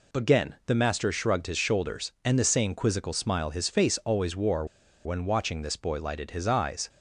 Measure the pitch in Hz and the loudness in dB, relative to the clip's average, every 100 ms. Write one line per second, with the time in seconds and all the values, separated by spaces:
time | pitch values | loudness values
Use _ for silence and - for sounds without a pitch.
0 | _ 135 117 131 71 - - 117 117 104 | _ -2 4 4 4 -8 0 2 2 2
1 | 104 87 113 95 85 82 - 104 80 52 | 0 0 0 0 0 -4 0 0 0 -6
2 | - _ 127 127 113 131 104 87 117 98 | -10 _ 0 2 4 2 0 0 0 0
3 | 87 82 - 90 78 80 - - 160 - | -4 -4 -2 -2 -2 -4 -2 2 2 0
4 | - 104 90 92 104 82 78 _ _ _ | 0 0 0 0 0 0 -4 _ _ _
5 | - 90 90 110 - 80 76 - 85 73 | -6 -4 0 0 0 -6 -6 -4 -4 -2
6 | 76 76 71 87 95 123 73 - - _ | -4 -6 -6 -4 0 0 0 -6 -10 _